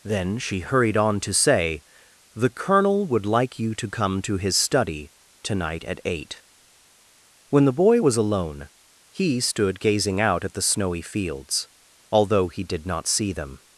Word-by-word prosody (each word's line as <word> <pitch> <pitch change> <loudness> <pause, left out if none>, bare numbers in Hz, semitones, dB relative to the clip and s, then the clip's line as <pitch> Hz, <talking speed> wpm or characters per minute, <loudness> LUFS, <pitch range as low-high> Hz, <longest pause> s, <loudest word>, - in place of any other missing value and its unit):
Then 100 -1 -3
she 105 -6 -4
hurried 115 +2 +1
on 105 -1 +2
to 100 - -5
say, 80 -3 +3 0.5
"The 130 +4 0
Colonel 200 +4 +2
would 110 - -1
like 120 +5 0
you 110 -1 -3
to 115 - -6
come 95 -2 -2
to 100 -1 -3
his 95 -2 +1
study 75 -3 +1 0.3
tonight 80 -3 -4
at - - -8
eight." - - -6 1.1
When 140 0 +5
the 135 - +3
boy 225 - +5
was 135 - +3
alone, 90 -10 -2 0.4
he 155 -10 -1
stood 100 -6 0
gazing 105 -2 +1
out 110 -2 +1
at 95 - -7
the 100 - -7
snowy 90 -3 +1
fields, 80 -7 -4 0.4
although 105 -3 +3
he 95 +3 -9
did 90 -3 -7
not - - -5
see 100 -3 +2
them. 70 -6 -11
105 Hz, 165 wpm, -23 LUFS, 90-115 Hz, 1.1 s, When